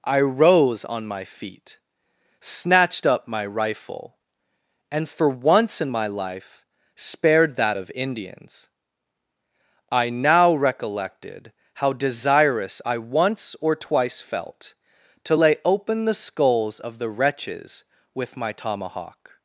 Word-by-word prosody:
I 140 - +1
rose 140 - +5
on 115 -1 -7
my 100 -2 -8
feet, - - -16 0.6
snatched 180 0 +2
up - - +2
my 110 -3 -5
rifle, 110 +1 -6 0.8
and 155 +2 -3
for 150 0 +1
once 160 - +3
in 150 -5 -3
my 110 -3 -2
life 95 -2 -9 0.3
spared 160 -3 +3
that 105 -2 +1
of 95 -2 -9
Indians. 125 -7 -9 1.2
I 120 -1 +1
now 160 +8 +5
recollected 115 -9 -4 0.2
how 140 -1 -1
desirous 135 -2 +1
I 120 0 -1
once 155 - -1
or 160 0 +1
twice 125 -5 -2
felt - - -10 0.5
to 160 - +2
lay 155 -1 +5
open 205 +4 0
the 220 0 +1
skulls 120 - 0
of 115 -1 -12
the 120 -2 -5
wretches 135 +7 -4 0.3
with - - -7
my - - -5
tomahawk. - - -9
135 Hz, 125 wpm, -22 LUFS, 115-160 Hz, 1.2 s, rose